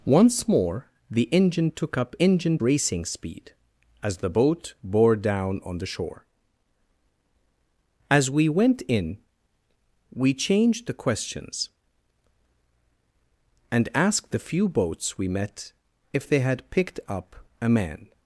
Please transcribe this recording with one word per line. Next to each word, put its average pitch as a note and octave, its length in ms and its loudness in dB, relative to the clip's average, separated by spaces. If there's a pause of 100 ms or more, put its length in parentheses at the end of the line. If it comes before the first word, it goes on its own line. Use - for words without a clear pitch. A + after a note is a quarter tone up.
Once G3+ 420 4
more G#2+ 400 0 (240)
the A#2 200 0
engine E3+ 380 2
took - 280 -6
up B2 220 -4
engine E3+ 400 2
racing A2+ 460 0
speed, - 460 -12 (500)
as G2+ 160 -4
the F#2+ 120 -4
boat C#3 540 0
bore A2 340 4
down G2 480 -2
on F2+ 140 -8
the F#2 80 -8
shore. - 380 -10 (1800)
As C#3 220 4
we D#3 160 4
went A3+ 400 2
in, F#2+ 300 -2 (960)
we C3 200 2
changed G#3+ 540 0
the B2+ 60 -6
questions, - 760 -6 (2000)
and A2+ 220 0
asked F#3 380 0
the A#2 80 -2
few F#3+ 300 -2
boats F#2 500 -4
we G2 80 -2
met G2 460 -6 (400)
if - 160 -4
they D3 100 2
had B2+ 320 -2
picked - 380 -2
up F#2+ 260 -8 (260)
a A#2 80 0
man. G2+ 380 0 (180)